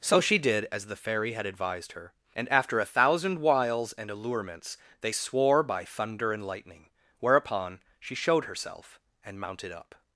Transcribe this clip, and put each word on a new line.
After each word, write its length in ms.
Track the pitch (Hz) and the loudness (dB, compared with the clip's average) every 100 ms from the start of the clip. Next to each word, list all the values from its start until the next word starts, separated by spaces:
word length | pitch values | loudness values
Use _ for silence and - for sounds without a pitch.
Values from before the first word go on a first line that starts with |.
So 180 | - 185 | 6 4
she 200 | - 208 | 4 2
did 280 | 135 107 107 | 4 2 -2
as 160 | 101 101 | -8 -8
the 80 | |
fairy 380 | 101 - 110 110 | -8 -2 -2 -2
had 120 | 113 | -4
advised 460 | 101 95 92 90 - | -6 -4 -4 -4 -10
her; 220 | 85 87 _ _ | -14 -16 _ _
and 140 | - 120 | -8 2
after 320 | 139 - 113 | 2 4 0
a 60 | |
thousand 540 | 101 123 131 170 185 175 | 0 4 4 4 0 2
wiles 520 | 151 135 120 117 113 | 4 4 2 0 -4
and 180 | - 104 | -8 -10
allurements, 680 | 104 113 120 95 85 - - - _ | -6 -4 -4 -4 -10 -14 -16 -18 _
they 120 | 110 | -4
swore 520 | 110 - 127 135 147 | -4 -2 2 6 4
by 220 | 143 92 | 4 -4
Thunder 480 | - - 110 107 113 | -4 -6 -6 -2 -4
and 120 | 107 | -2
Lightning, 460 | 98 92 - 85 _ _ _ _ | -6 -8 -12 -20 _ _ _ _
whereupon 640 | 120 139 - 101 90 92 _ _ | 4 4 4 -4 -4 -10 _ _
she 160 | - | -12
showed 300 | 127 - 165 | -4 2 2
herself 560 | - 92 - 85 - - _ _ | 0 -10 -10 -12 -18 -20 _ _
and 160 | - 98 | -16 -10
mounted 320 | 92 95 95 | -10 -10 -12
up. 220 | 85 - - _ | -14 -16 -20 _